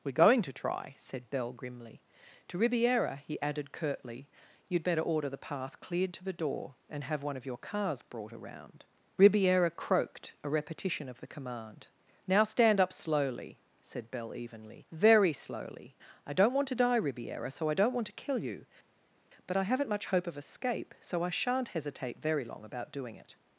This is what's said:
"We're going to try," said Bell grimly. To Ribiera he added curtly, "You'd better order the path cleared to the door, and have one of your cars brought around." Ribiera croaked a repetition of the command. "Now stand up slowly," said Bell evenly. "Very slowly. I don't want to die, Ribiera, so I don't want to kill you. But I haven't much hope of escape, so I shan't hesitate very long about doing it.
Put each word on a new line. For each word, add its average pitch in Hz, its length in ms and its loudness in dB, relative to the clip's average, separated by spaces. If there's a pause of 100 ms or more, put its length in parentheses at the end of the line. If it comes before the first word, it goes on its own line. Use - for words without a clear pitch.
"We're 143 80 -4
going 190 320 6
to 135 100 -6
try," - 440 -4
said 120 320 -10
Bell 127 240 -2
grimly. 120 480 -12 (460)
To 175 100 -8
Ribiera 233 600 2
he 147 220 -6
added 147 320 -2
curtly, 135 580 -6 (380)
"You'd 175 160 0
better 170 180 2
order 156 280 0
the 135 80 -6
path 135 420 -6
cleared 180 360 -2
to - 80 -16
the 185 100 -4
door, 139 420 -4 (140)
and 143 140 -6
have 139 180 -2
one 143 160 -4
of 123 80 -10
your 127 120 -4
cars 196 440 -4
brought 110 320 -10
around." 98 520 -12 (320)
Ribiera 185 520 8
croaked - 640 -2 (100)
a 151 60 -4
repetition 147 580 -4
of 127 120 -12
the 135 80 -12
command. 120 640 -10 (360)
"Now 196 180 4
stand 214 360 4
up 185 120 4
slowly," 139 680 -2 (200)
said 113 300 -10
Bell 117 240 -6
evenly. 110 580 -12
"Very 196 420 8
slowly. - 600 -8 (300)
I 143 80 -4
don't 202 200 6
want 269 160 2
to 254 60 -2
die, 247 200 4
Ribiera, 120 560 -2
so 156 180 -2
I 151 60 2
don't 214 180 4
want 240 140 -2
to - 160 -14
kill 269 160 -2
you. 104 260 -6 (840)
But 180 80 -4
I 190 80 2
haven't 247 260 0
much 208 180 -4
hope 180 200 2
of 143 120 -6
escape, - 600 -6
so 170 220 -2
I 180 80 0
shan't 247 460 -2
hesitate 135 420 -4
very 147 260 0
long 117 200 -10
about 120 280 -8
doing 123 220 -6
it. - 220 -18 (220)